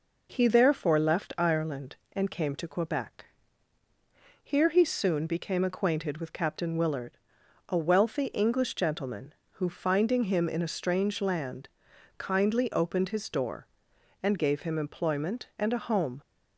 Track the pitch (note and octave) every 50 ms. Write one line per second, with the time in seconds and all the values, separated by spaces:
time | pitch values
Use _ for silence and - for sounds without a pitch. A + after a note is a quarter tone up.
0 | _ _ _ _ _ _ - - A#3+ A#3 G3+ A#3 B3 C#4 C#4+ - - F#3 D#3 D3+
1 | D#3 D#3 D#3+ G3+ - - - - F3 E3+ D#3+ D#3 D#3 D#3+ C#3+ C3+ C#3+ - - _
2 | _ _ - G3 G3 G3 - - D#3+ D3 C#3 - - E3 - F#3 E3 - D#3+ C3+
3 | A2+ - _ - - _ _ _ _ _ _ _ _ _ _ _ _ _ _ _
4 | _ _ _ _ - - - _ _ - - C#4 D#4 E4 D#4 F4+ F4 - - -
5 | - F#3 E3 D3 D#3+ D#3+ E3 E3+ - - F#3+ F3+ F#3 F#3 - - - F3 D#3+ D#3+
6 | D#3+ D#3+ C#3+ D#3 E3+ - - - F3 D3+ - - F3 E3 E3 E3 E3+ D#3+ C#3+ B2+
7 | A#2+ B2 _ _ _ _ _ _ _ _ _ _ _ - - E3+ D#3 D#3+ F3+ F#3+
8 | A3 A3 - - - - - - G#3 A3+ A#3 C4 B3+ - - - F#3 D#3+ D3+ -
9 | D3 B2+ A#2 G2+ B2 - - _ _ _ _ - F#3 F3 - - - F#3 F#3 G3
10 | A3 G#3+ B3+ B3 A#3+ F#3 G3 F3 E3+ - - F3 E3+ D#3+ - - - F3+ F3 F#3
11 | G3 G#3 G3+ - G3+ F#3+ F#3 E3 C#3+ B2+ B2+ B2+ C#3+ - _ _ _ _ - -
12 | - _ _ _ - - F#3+ F#3+ G3+ G#3+ A3+ A#3+ B3+ - - E3 E3+ E3+ - F3+
13 | F#3+ - - G#3+ - - - D3 B2+ A2 D2+ A1+ - _ _ _ _ _ _ _
14 | _ _ _ _ - G3+ G#3 - D#3 C#3+ C#3+ C#3 - E3+ D#3+ D#3 D3+ D3 - -
15 | F3 D#3+ D3+ C#3+ D3 E3+ A3+ B3 - _ _ - G#3 A3 A#3+ A3+ - - A3+ G3
16 | E3 B2+ B2 C#3 - _ _ _ _ _ _